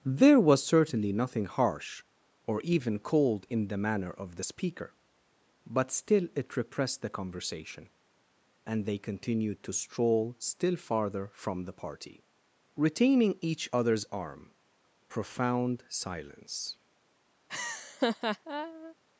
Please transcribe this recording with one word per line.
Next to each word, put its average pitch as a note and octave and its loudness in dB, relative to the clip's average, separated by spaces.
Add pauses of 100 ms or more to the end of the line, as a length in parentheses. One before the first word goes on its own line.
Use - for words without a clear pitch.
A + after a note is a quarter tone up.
There B3+ 8
was D3+ 6
certainly A#2+ 4
nothing A2+ 0
harsh F#2 0 (440)
or A2 0
even B2+ 0
cold B2+ 2
in A2 0
the G2+ -4
manner G2+ -2
of F2 -10
the F2+ -6
speaker, - -8 (720)
but B2+ 0
still G3 2 (100)
it - -4
repressed - -4
the G#2+ -6
conversation, F2+ -8 (760)
and A2 -2
they G#2 -2
continued G#2+ -4
to - -8
stroll A#2 0
still - -2
farther G2+ -4
from F#2 -6
the F#2 -10
party, - -12 (540)
retaining A3 4
each E3 -4
other's A#2 2
arm, D2+ -10 (580)
profound B2 -2
silence. - -10 (2500)